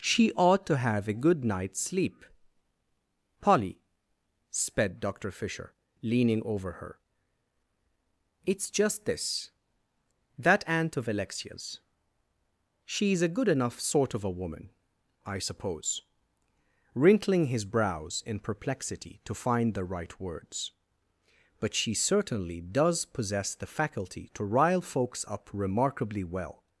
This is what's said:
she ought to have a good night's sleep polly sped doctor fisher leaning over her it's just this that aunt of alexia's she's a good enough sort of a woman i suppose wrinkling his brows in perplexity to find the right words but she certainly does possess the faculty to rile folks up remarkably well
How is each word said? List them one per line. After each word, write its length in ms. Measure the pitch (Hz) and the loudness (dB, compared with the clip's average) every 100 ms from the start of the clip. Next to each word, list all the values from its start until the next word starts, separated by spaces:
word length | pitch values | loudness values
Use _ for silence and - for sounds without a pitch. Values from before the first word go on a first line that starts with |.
she 300 | - - 220 | 0 4 4
ought 320 | - 180 196 | 6 6 6
to 120 | - 143 | 2 2
have 300 | 120 123 101 | 2 0 0
a 60 | |
good 320 | 107 151 165 | 2 2 2
night's 340 | 120 92 95 - | 0 0 -4 -4
sleep 460 | - 185 165 - - - - _ _ _ _ _ _ _ _ _ | -4 0 -2 -4 -20 -20 -20 _ _ _ _ _ _ _ _ _
polly 420 | 208 175 95 - _ _ _ _ _ _ _ | 4 4 4 -8 _ _ _ _ _ _ _
sped 500 | - - - 104 98 | -4 -2 0 0 0
doctor 300 | 101 - 101 | -4 -4 -10
fisher 460 | - 98 - - _ _ _ | -6 -8 -8 -14 _ _ _
leaning 400 | 113 120 120 110 | 0 4 4 2
over 300 | 113 104 92 - | 0 -4 -4 -10
her 160 | - - _ _ _ _ _ _ _ _ _ _ _ _ _ _ - | -14 -16 _ _ _ _ _ _ _ _ _ _ _ _ _ _ -4
it's 240 | 190 - | -2 -2
just 340 | 202 208 - | 0 0 0
this 460 | - - - - - _ _ _ _ _ _ _ _ - | -4 -4 -4 -6 -8 _ _ _ _ _ _ _ _ 0
that 240 | 165 208 | 4 4
aunt 320 | - 165 165 143 | 2 0 0 -2
of 100 | 117 | -2
alexia's 760 | 101 95 - 104 - - - _ _ _ _ _ _ _ _ _ _ | -2 -4 -8 -12 -12 -14 -14 _ _ _ _ _ _ _ _ _ _
she's 380 | - - 202 185 | -10 0 2 4
a 60 | 170 | 2
good 200 | 185 226 | 2 2
enough 320 | 139 123 - | 4 2 -2
sort 360 | - 151 131 | 2 2 2
of 80 | 113 | 0
a 120 | 98 | -4
woman 360 | 90 87 80 - _ _ _ _ _ | -4 -6 -8 -14 _ _ _ _ _
i 140 | - 95 | -8 -6
suppose 640 | - - 101 78 - - _ _ _ _ _ _ _ _ _ | -6 -4 -6 -4 -4 -6 _ _ _ _ _ _ _ _ _
wrinkling 500 | 120 165 208 202 185 | 4 6 6 4 2
his 200 | 143 123 | 2 0
brows 580 | 98 113 104 80 85 - | 0 0 0 -2 -8 -8
in 140 | - 104 | -6 -6
perplexity 840 | - 104 - 131 - 90 - - | -6 -4 -4 -4 -6 -8 -12 -16
to 100 | - | -10
find 400 | 107 127 120 117 | -4 2 4 2
the 80 | 101 | 0
right 360 | 90 90 85 - | -4 -6 -8 -8
words 520 | 95 80 - - - _ _ _ _ _ _ _ _ _ | -8 -8 -10 -10 -10 _ _ _ _ _ _ _ _ _
but 160 | 107 | -4
she 180 | - - | -2 -2
certainly 680 | 101 - 202 196 117 87 85 | -2 2 2 2 -4 -4 -8
does 460 | 87 110 165 170 | -4 2 2 2
possess 480 | - - 98 101 95 | -4 -6 -2 -2 -2
the 140 | - 120 | -8 -8
faculty 640 | - 156 - 92 - 92 | -4 -4 -4 -8 -10 -14
to 100 | - | -6
rile 380 | 104 120 160 185 | 0 2 4 2
folks 440 | 175 139 123 - - | 0 -2 -2 -4 -8
up 240 | 104 - | -10 -8
remarkably 680 | 101 98 98 135 - 107 101 | -4 0 2 0 0 -4 -4
well 400 | 87 92 80 - _ _ | -4 -6 -6 -12 _ _